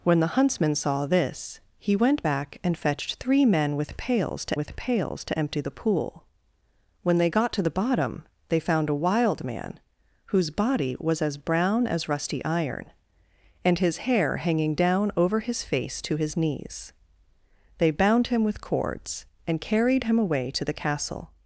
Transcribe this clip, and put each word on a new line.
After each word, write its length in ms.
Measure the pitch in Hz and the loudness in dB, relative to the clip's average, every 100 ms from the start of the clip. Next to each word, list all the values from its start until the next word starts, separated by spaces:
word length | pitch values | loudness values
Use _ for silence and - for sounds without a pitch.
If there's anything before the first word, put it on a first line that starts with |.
When 160 | - 175 | 4 4
the 140 | 160 | 2
Huntsman 400 | 247 269 - 156 | 2 2 2 0
saw 320 | 147 147 139 | 0 -2 -2
this, 540 | 143 180 139 - - - _ _ | 0 0 0 -6 -14 -16 _ _
he 180 | - | -2
went 280 | 202 240 294 | 2 2 2
back 380 | 156 139 143 - | 0 -2 -4 -4
and 160 | 175 165 | -2 0
fetched 380 | 151 143 - - | 0 -2 -6 -8
three 280 | 247 277 | 0 4
men 300 | 262 170 147 | 4 4 2
with 220 | 147 151 - | 0 -4 -6
pails 480 | - 240 160 - | -2 0 0 -4
to 140 | - | -4
with 220 | 147 147 - | -4 -4 -6
pails 480 | - 233 147 - | -2 -2 -2 -6
to 140 | - - | -4 -2
empty 220 | 151 147 | -2 -2
the 120 | 143 | -6
pool. 540 | - 220 180 113 - _ _ _ _ _ _ _ _ | -2 0 0 -2 -8 _ _ _ _ _ _ _ _
When 160 | 175 175 | 2 4
they 140 | 170 | 4
got 200 | 214 233 | 2 0
to 100 | - | 0
the 80 | 160 | -2
bottom 540 | 180 233 226 127 - - _ _ | 0 0 0 0 -4 -14 _ _
they 100 | 165 | -2
found 300 | - 160 151 | 2 0 2
a 60 | |
Wild 480 | 147 175 214 240 156 | 0 2 2 2 0
Man, 360 | 131 113 50 - _ _ _ _ - | -6 -6 -10 -14 _ _ _ _ 0
whose 240 | 190 160 | 0 0
body 440 | 151 226 262 131 127 | 0 0 0 -2 -2
was 220 | 160 160 | -2 0
as 180 | 151 143 | 0 -2
brown 480 | - 165 185 220 247 | 0 2 2 2 0
as 220 | 165 - | -2 -2
rusty 360 | 147 - 139 | -4 -2 -4
iron, 460 | 147 170 147 - - _ _ _ _ _ _ _ | -2 -2 -2 -6 -12 _ _ _ _ _ _ _
and 140 | - 175 | 0 2
his 200 | 180 160 | 2 0
hair 380 | - 240 143 131 | 0 2 2 0
hanging 380 | 170 160 156 | 0 0 0
down 360 | 151 180 185 208 - | 2 2 2 0 2
over 220 | 180 220 | 2 0
his 240 | 233 233 | -2 -6
face 380 | - 135 - - | -2 -2 -2 -8
to 140 | - 151 | -4 -2
his 200 | 156 165 | 0 0
knees. 560 | 160 139 - - - _ _ _ _ _ _ _ _ - | -2 -2 -8 -14 -16 _ _ _ _ _ _ _ _ 0
They 120 | 165 | 2
bound 360 | 147 196 233 240 | 4 4 4 2
him 160 | 240 | 2
with 180 | 214 208 | 2 -2
cords, 640 | - 131 - - - - - _ - | -2 -2 -2 -6 -10 -14 -14 _ -4
and 120 | 165 | -4
carried 460 | - 214 240 262 | 0 2 2 2
him 140 | 233 226 | 2 0
away 320 | 202 143 127 | 2 0 -2
to 140 | - | -4
the 100 | 143 | -4
castle. 560 | - 151 147 - - - _ | -2 -2 -2 -4 -8 -12 _